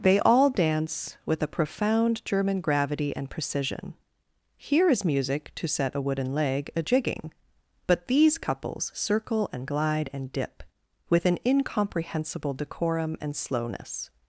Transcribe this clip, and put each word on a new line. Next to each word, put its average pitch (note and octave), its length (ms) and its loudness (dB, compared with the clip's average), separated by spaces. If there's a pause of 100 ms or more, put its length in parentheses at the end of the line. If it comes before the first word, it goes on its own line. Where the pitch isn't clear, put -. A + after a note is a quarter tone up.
They F#3+ 180 6
all B3+ 300 6
dance D#3+ 680 0 (100)
with D#3 160 0
a D3 40 -2
profound A3 760 0
German G3 360 0
gravity C#3+ 540 0
and C#3 140 -6
precision. - 640 -4 (640)
Here F4+ 320 2
is A#3 160 2
music C#3 480 -2
to - 140 -6
set C3+ 260 -2
a C#3+ 80 -2
wooden C3+ 360 -2
leg C#3+ 420 -2
a E3 60 -2
jigging; - 500 -2 (540)
but - 200 2
these D4+ 300 4
couples - 560 -6
circle A3 600 -2
and C3 140 -6
glide D3+ 460 0
and C3+ 180 -6
dip - 320 -6 (460)
with E3+ 160 4
an F3+ 200 4
incomprehensible F3 1080 -2
decorum D#3+ 680 -2
and D3 160 -4
slowness. - 760 -4 (180)